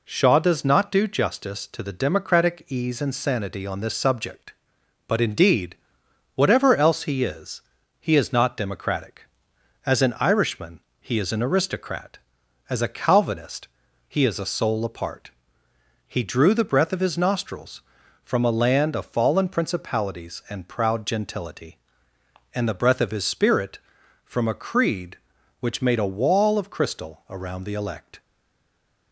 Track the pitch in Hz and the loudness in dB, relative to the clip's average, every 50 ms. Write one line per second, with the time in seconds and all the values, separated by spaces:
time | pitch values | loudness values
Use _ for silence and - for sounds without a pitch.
0 | _ - - - - 127 131 156 156 180 165 143 - 131 139 175 202 - - 190 | _ -12 -4 2 4 6 6 6 4 2 0 2 2 2 2 2 2 2 0 0
1 | 214 214 - - 113 87 - - - 98 98 - - - - - 101 98 90 - | 0 0 -2 -2 -2 -2 -4 -8 -10 -10 -8 -8 -12 -12 -10 -8 -8 -8 -4 -2
2 | 131 139 175 196 190 - 185 170 165 175 175 - - _ 135 123 123 123 120 - | -2 0 0 0 2 4 2 4 4 2 -2 -4 -12 _ -4 -4 -2 -4 -4 -2
3 | 147 139 127 - - 147 131 117 104 95 - 101 95 98 95 98 104 110 - - | -4 -4 -4 -4 -2 -2 -2 -2 -2 -4 -6 -6 -6 -6 -6 -4 -4 -4 -4 0
4 | - 135 127 113 - 98 - _ _ - - _ _ _ _ _ _ _ _ _ | 0 0 0 0 -6 -10 -10 _ _ -20 -20 _ _ _ _ _ _ _ _ _
5 | _ - 113 110 117 110 104 117 180 208 156 104 90 87 - _ _ _ _ _ | _ -4 0 0 0 0 4 4 4 4 4 2 -2 -8 -14 _ _ _ _ _
6 | _ _ _ _ _ _ _ - 139 160 220 254 269 269 208 135 147 160 156 - | _ _ _ _ _ _ _ 2 4 6 6 6 6 4 4 6 4 2 2 0
7 | - - 139 131 127 92 80 80 80 - - - _ _ _ _ _ _ _ _ | -4 -4 0 0 0 -2 -2 -8 -12 -16 -16 -16 _ _ _ _ _ _ _ _
8 | _ - 156 147 113 - - 120 120 123 - - 104 98 98 - - - 95 82 | _ 2 2 2 2 2 2 2 2 2 0 -4 -6 -6 -6 -4 -2 -2 -2 -2
9 | 80 - _ - - _ _ _ _ _ _ _ _ _ _ _ _ 139 131 110 | -6 -12 _ -20 -20 _ _ _ _ _ _ _ _ _ _ _ _ 0 4 4
10 | 135 123 113 - 123 151 208 220 165 - - - 87 82 85 82 _ _ _ _ | 4 2 2 0 2 2 2 2 0 -2 -4 -10 -12 -14 -14 -20 _ _ _ _
11 | _ - 123 107 98 - 113 107 117 135 170 190 - - - - - - 92 - | _ -2 -2 -2 -2 -2 -2 -2 -2 0 0 0 0 -2 -6 -10 -6 -8 -8 -8
12 | - - - - _ _ _ _ _ _ _ _ _ - 131 110 117 110 - - | -10 -16 -20 -20 _ _ _ _ _ _ _ _ _ -6 -2 -2 -2 -4 -4 -4
13 | - - 175 202 190 131 98 80 80 - - - - _ _ _ _ _ _ _ | 2 4 4 4 4 2 -6 -8 -8 -14 -16 -16 -16 _ _ _ _ _ _ _
14 | _ _ - 147 139 117 92 98 98 - - - 113 110 110 110 113 113 - - | _ _ 0 0 2 2 0 -2 -6 -6 -2 -2 0 0 0 0 -2 -6 -4 -6
15 | 98 80 64 - _ - _ _ _ _ _ _ _ _ _ _ _ _ _ _ | -6 -6 -6 -12 _ -20 _ _ _ _ _ _ _ _ _ _ _ _ _ _
16 | _ _ - 131 113 92 - 123 139 185 220 214 214 - - 135 160 - 196 170 | _ _ -4 -4 -4 0 2 4 6 6 6 4 0 2 4 2 2 2 0 -2
17 | 190 180 143 170 175 185 202 - - - 98 76 82 - - - _ _ _ _ | -2 -2 0 0 0 0 0 -2 -6 -10 -12 -12 -12 -16 -18 -20 _ _ _ _
18 | _ _ _ _ _ - - 120 123 120 113 113 117 123 131 139 147 156 147 107 | _ _ _ _ _ -2 0 2 2 2 2 2 2 4 4 2 2 0 -2 -6
19 | 92 _ - 117 113 135 160 190 190 185 - - 160 - - 156 - - - 117 | -8 _ 0 2 2 4 4 2 0 0 -2 -2 -2 -2 -4 -6 -4 -4 -2 -2
20 | 104 98 90 90 85 85 - - _ - 104 98 87 - - - 117 113 113 113 | -2 -2 -4 -8 -12 -12 -16 -18 _ -10 -10 -10 -10 -10 -4 0 0 0 0 0
21 | 104 - 113 107 104 - - 104 87 82 82 - 85 80 - _ _ _ _ _ | -2 -4 -4 -4 -4 -4 -6 -8 -8 -8 -10 -14 -16 -18 -18 _ _ _ _ _
22 | _ _ _ _ _ _ _ _ _ _ _ 131 120 113 107 - 120 123 127 - | _ _ _ _ _ _ _ _ _ _ _ -2 -2 -2 -2 2 2 2 4 4
23 | 120 98 110 104 - - - _ 202 233 220 120 98 - - - _ _ _ _ | 0 -2 -2 -4 -4 -6 -2 _ 2 2 2 0 -2 -4 -12 -20 _ _ _ _
24 | _ _ _ _ _ _ - 123 117 113 110 - - - - 240 254 180 110 92 | _ _ _ _ _ _ -4 -2 0 0 -2 -4 -10 -2 0 0 0 2 -2 -4
25 | 90 90 - - _ _ _ _ _ _ _ _ - 120 - - 127 127 123 113 | -8 -14 -16 -20 _ _ _ _ _ _ _ _ -6 -6 -4 0 0 2 2 2
26 | 104 98 95 98 123 151 180 196 208 214 214 214 185 - - - 147 - - - | 0 -2 -2 0 0 2 2 2 2 2 0 -2 -4 -6 -4 -4 -2 -2 -2 -10
27 | 80 80 76 _ _ _ 98 92 92 90 92 92 92 101 101 104 104 98 80 80 | -12 -12 -14 _ _ _ -10 -8 -8 -6 -8 -6 -6 -6 -6 -4 -4 -6 -8 -10
28 | _ _ - - _ _ _ _ _ _ _ _ _ _ _ _ _ _ _ _ | _ _ -20 -20 _ _ _ _ _ _ _ _ _ _ _ _ _ _ _ _
29 | _ _ | _ _